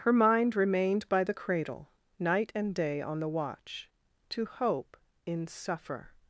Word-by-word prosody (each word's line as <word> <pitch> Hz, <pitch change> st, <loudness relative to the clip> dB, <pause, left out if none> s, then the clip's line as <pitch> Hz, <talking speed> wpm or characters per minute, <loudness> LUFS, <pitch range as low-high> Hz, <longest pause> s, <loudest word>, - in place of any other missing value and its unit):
Her 235 Hz, -, +5 dB
mind 230 Hz, 0 st, +6 dB
remained 195 Hz, +1 st, +3 dB
by 190 Hz, -1 st, +4 dB
the 210 Hz, -, -1 dB
cradle, 165 Hz, -5 st, -3 dB, 0.3 s
night 185 Hz, +5 st, +1 dB
and 210 Hz, -2 st, -1 dB
day 150 Hz, -5 st, -1 dB
on 155 Hz, +2 st, -5 dB
the 160 Hz, -, -2 dB
watch, 155 Hz, -2 st, -6 dB, 0.4 s
to 230 Hz, -, -2 dB
hope 230 Hz, +1 st, -2 dB, 0.3 s
in 170 Hz, -1 st, -4 dB
suffer. -, -, -7 dB
190 Hz, 155 wpm, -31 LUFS, 165-215 Hz, 0.4 s, mind